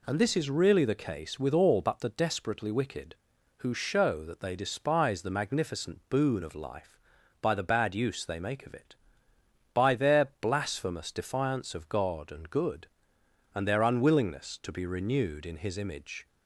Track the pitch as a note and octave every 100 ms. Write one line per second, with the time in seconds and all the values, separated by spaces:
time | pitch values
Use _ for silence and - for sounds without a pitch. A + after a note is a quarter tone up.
0 | - D3 A#3 F#3 C#3 C#3+ F#3+ G3 B2 G2+
1 | - D2+ D#2 - C3+ D#3 F#3 G#2+ F2+ -
2 | A#2+ - E3 - - G#2 G#2+ A2 C3+ -
3 | D#2+ - _ _ _ _ B2+ A#2+ - G3+
4 | F3+ D#2 D#2 E2+ F#2+ F#2 G2 - D3 E3
5 | C#3+ F#2+ F#2+ G2 G#2 C#3+ D#3 - - -
6 | _ C3 D3 G#2 D#2+ D#2 C#2 C#2+ - _
7 | _ _ _ _ A2 G2+ F2+ A#2 G#2+ G2
8 | A#2+ - - E2 F#2+ C3+ - - _ -
9 | _ _ _ _ _ _ _ - C3 B2
10 | C#3 D3 C#3+ _ G#2+ C#3+ C#3+ - F#2+ F2
11 | - - - C3 C3+ C3 - F#2+ E2 G#2+
12 | F#2+ E2 D2+ D2 E2 C#3 E3 - - _
13 | _ _ _ _ _ G2+ G2 G#2 A#2 B2
14 | C#3 D#3 G2+ C#2 - - - E2+ F2+ F2+
15 | G2 C#3 G2 D2+ E2 E2 G#2 F2+ G2+ C#2+
16 | - - - _